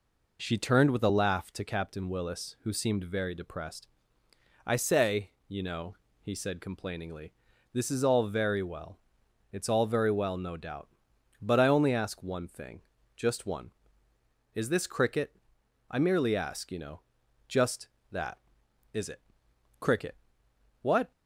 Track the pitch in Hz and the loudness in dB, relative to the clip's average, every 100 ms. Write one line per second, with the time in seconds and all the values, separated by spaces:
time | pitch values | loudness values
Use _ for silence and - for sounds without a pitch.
0 | _ _ _ _ - 117 - 127 143 120 | _ _ _ _ -2 -2 4 6 6 4
1 | 107 101 101 92 - - 98 104 95 101 | 4 4 4 2 -4 -10 -4 -4 -4 -6
2 | 92 92 87 87 - - 110 98 113 104 | -4 -4 -4 -6 -10 -8 -6 -2 -2 -2
3 | 90 95 92 85 - 90 80 - - _ | -2 -4 -4 -6 -10 -10 -10 -12 -20 _
4 | _ _ _ _ _ _ - 123 - 156 | _ _ _ _ _ _ -2 -2 4 4
5 | 113 104 98 _ _ 98 92 85 87 - | 4 2 -4 _ _ -6 -4 -6 -8 -12
6 | _ _ - 95 101 90 98 92 95 85 | _ _ -10 -6 -6 -8 -8 -8 -6 -6
7 | 82 78 78 _ _ _ _ 123 123 135 | -8 -12 -14 _ _ _ _ -6 -2 0
8 | 135 123 107 110 107 101 90 78 78 92 | 4 4 2 0 0 0 -2 -8 -12 -18
9 | _ _ _ _ _ 98 - 110 113 113 | _ _ _ _ _ -8 0 2 4 4
10 | 110 101 98 92 90 85 82 73 - _ | 2 2 0 -2 -6 -8 -10 -12 -14 _
11 | _ _ _ _ 104 120 131 147 147 120 | _ _ _ _ 2 6 6 6 4 2
12 | 107 - 92 90 87 - 67 - _ _ | -2 -6 -8 -6 -8 -12 -14 -14 _ _
13 | _ - 117 - 104 78 62 _ _ _ | _ -2 -2 0 -6 -6 -8 _ _ _
14 | _ _ _ _ _ - 113 180 - - | _ _ _ _ _ -6 -2 -2 -2 0
15 | 123 151 143 _ _ _ _ _ _ 123 | 2 2 -4 _ _ _ _ _ _ 0
16 | 170 185 120 104 76 - - 90 73 85 | 2 4 2 0 -2 -8 -10 -10 -10 -14
17 | _ _ _ _ _ 131 127 - - _ | _ _ _ _ _ 2 2 -2 -14 _
18 | _ 95 69 - _ _ _ _ _ 110 | _ -6 -6 -8 _ _ _ _ _ -6
19 | 90 - _ _ _ _ _ _ - 113 | -6 -10 _ _ _ _ _ _ 2 2
20 | - - _ _ _ _ _ _ 123 208 | 0 -14 _ _ _ _ _ _ 2 2
21 | 247 _ | 0 _